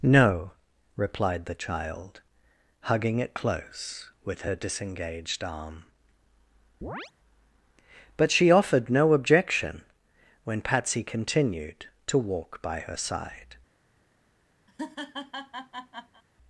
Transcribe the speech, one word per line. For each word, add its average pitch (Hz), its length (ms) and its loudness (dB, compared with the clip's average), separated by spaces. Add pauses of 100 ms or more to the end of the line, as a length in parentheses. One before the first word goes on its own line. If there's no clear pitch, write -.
"No," 120 480 6 (440)
replied 92 500 -2
the 87 100 -8
child, 85 680 -8 (600)
hugging 113 380 0
it - 140 -6
close - 760 -6 (140)
with 92 180 -6
her 98 140 -4
disengaged 87 880 -8
arm. 80 420 -10 (2250)
But 156 140 4
she 175 200 6
offered 160 400 6
no 147 220 6
objection 135 720 2 (600)
when 110 160 -2
Patsy 120 420 0
continued 107 840 -2 (200)
to - 120 2
walk 95 440 -4
by 82 180 -4
her - 160 -10
side. - 600 -8 (3000)